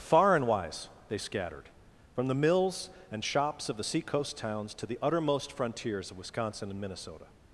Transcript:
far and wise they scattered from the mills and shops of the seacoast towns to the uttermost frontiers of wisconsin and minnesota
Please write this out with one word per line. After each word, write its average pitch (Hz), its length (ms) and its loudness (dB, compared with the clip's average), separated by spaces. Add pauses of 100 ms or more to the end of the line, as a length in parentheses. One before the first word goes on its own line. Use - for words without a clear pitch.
far 185 340 8
and 139 100 4
wise 95 440 0 (180)
they 107 100 -2
scattered 87 520 -6 (440)
from 127 140 0
the 131 80 2
mills 180 540 2 (200)
and 110 140 -6
shops - 460 0
of 120 80 -2
the 107 60 -6
seacoast 147 560 -2
towns 107 360 -4
to - 140 -10
the 117 160 -6
uttermost 147 480 0
frontiers 110 580 -4
of 92 80 -14
wisconsin 104 540 -6
and 98 100 -6
minnesota 92 460 -10 (260)